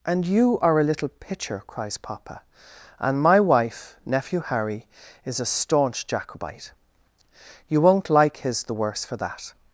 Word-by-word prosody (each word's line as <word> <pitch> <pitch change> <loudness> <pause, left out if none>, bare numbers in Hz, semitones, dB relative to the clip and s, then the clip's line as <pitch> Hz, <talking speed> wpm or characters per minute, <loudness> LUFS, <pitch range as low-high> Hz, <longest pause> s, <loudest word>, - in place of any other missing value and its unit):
"And 175 +1 -1
you 225 +5 +3
are 165 -2 +4
a - - +4
little 150 -1 -2
pitcher," 135 - -9
cries 105 -4 -7
papa: - - -14 0.6
"and 135 +2 -1
my 175 +6 +7
wife, 120 - +1
nephew 135 +8 -2
Harry, 110 -7 -5 0.4
is 130 -1 -3
a 125 - -4
staunch 140 +2 +1
Jacobite - - -8 1.0
you 155 -1 +2
won't 185 +2 +5
like 150 -1 +5
his 125 -4 -3
the 115 - -7
worse 105 -1 -4
for - - -8
that. - - -9
145 Hz, 155 wpm, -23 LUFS, 120-170 Hz, 1.0 s, my